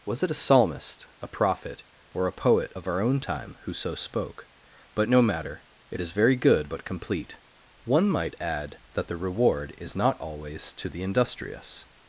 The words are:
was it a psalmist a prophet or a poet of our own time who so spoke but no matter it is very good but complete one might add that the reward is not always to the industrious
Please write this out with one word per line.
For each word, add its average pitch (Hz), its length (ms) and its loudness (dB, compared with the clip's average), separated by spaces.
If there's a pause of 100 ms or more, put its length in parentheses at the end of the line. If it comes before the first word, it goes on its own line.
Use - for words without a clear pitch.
was 117 200 -2
it 175 80 -2
a - 20 0
psalmist 107 720 4 (160)
a - 60 -10
prophet - 560 -2 (280)
or 92 140 -2
a 92 80 0
poet - 400 2
of 92 140 -8
our 92 140 0
own 131 180 2
time 73 440 -6
who 90 100 -4
so 85 220 -4
spoke - 520 -6 (480)
but 107 140 0
no 123 160 6
matter 80 400 -2 (260)
it - 100 -6
is 85 120 -4
very 117 240 4
good 95 340 4
but 71 160 -8
complete 87 540 -6 (480)
one 160 240 2
might 85 320 -2
add 76 380 -4 (160)
that 92 120 -2
the 87 100 -6
reward 87 600 0
is 82 180 -10
not 110 240 2
always 76 540 -6
to - 160 -6
the 85 140 -6
industrious - 840 -4 (240)